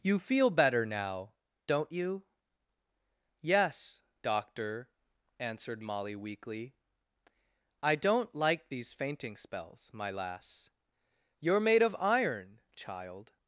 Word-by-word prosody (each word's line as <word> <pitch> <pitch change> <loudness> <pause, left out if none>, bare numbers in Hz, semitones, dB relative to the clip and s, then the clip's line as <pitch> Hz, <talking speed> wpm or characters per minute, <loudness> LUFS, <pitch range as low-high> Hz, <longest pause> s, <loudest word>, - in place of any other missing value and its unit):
You 195 +1 +4
feel 260 +7 +4
better 130 - +5
now, 100 -1 -5 0.3
don't 150 +1 +1
you?" 185 +3 -3 1.1
"Yes, 180 -3 +2 0.2
doctor," 110 +3 -3 0.5
answered 115 -1 -5
Molly 105 -1 -5
weakly. 110 +4 -10 1.1
"I 150 +1 +5
don't 210 +8 +2
like 155 +1 +1
these 125 -3 -5
fainting 135 -6 -6
spells, - - -10
my 105 -2 -5
lass. 90 -2 -6 0.7
You're 185 +6 +4
made 225 +1 +7
of 230 -3 +3
iron, 120 - +1 0.2
child. 90 +1 -11
125 Hz, 105 wpm, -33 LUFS, -, 1.1 s, made